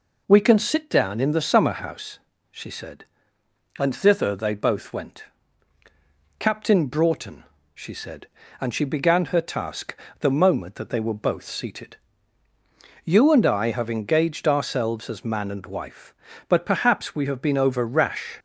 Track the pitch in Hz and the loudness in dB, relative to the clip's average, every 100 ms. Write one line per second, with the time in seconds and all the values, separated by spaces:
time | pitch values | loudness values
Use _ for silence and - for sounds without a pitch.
0 | _ _ - 202 208 214 - 311 - 151 | _ _ 6 6 8 4 4 -2 2 2
1 | 98 107 139 156 - 226 139 95 - - | 2 0 0 0 2 4 4 -2 -10 -12
2 | - - _ _ _ - - - 82 73 | -16 -18 _ _ _ -16 -14 -12 -14 -16
3 | - _ _ _ _ _ _ - 139 127 | -20 _ _ _ _ _ _ -4 -4 2
4 | 202 202 104 98 107 104 127 104 - 107 | 4 4 0 -2 -4 0 0 0 -4 -10
5 | 82 - - _ _ _ _ _ _ _ | -10 -16 -20 _ _ _ _ _ _ _
6 | _ _ _ _ 214 214 - 196 139 147 | _ _ _ _ -4 -2 2 2 2 0
7 | 165 160 101 73 - _ _ - - 98 | 0 0 -8 -16 -20 _ _ -18 -14 -12
8 | 90 76 - _ - - 123 - 143 143 | -12 -14 -16 _ -20 -8 -6 -4 -4 0
9 | 165 175 170 175 - 120 82 - - - | 2 2 2 -2 -2 -6 -6 -10 -14 -16
10 | - - - 139 190 131 87 - - 117 | -20 -2 0 4 4 2 -4 -10 -4 -2
11 | 110 107 131 95 - - 113 - - - | -2 -2 -2 -4 -8 -10 -10 -12 -18 -20
12 | _ _ _ _ _ _ _ _ - - | _ _ _ _ _ _ _ _ -20 -14
13 | - 190 294 294 160 101 113 110 113 113 | 2 4 6 6 4 2 0 -2 -4 -4
14 | 104 156 165 151 160 143 - 135 113 113 | 0 2 2 0 0 0 -2 -4 -2 -4
15 | - 107 113 110 101 101 95 92 73 - | -8 -8 -4 -4 -4 -8 -8 -10 -10 -16
16 | - _ - - _ 175 - 190 240 220 | -20 _ -20 -20 _ 0 0 0 0 0
17 | - 151 143 135 147 139 135 127 117 139 | -4 -4 -4 -2 0 2 2 0 0 0
18 | 131 - - - | 0 -2 -12 -14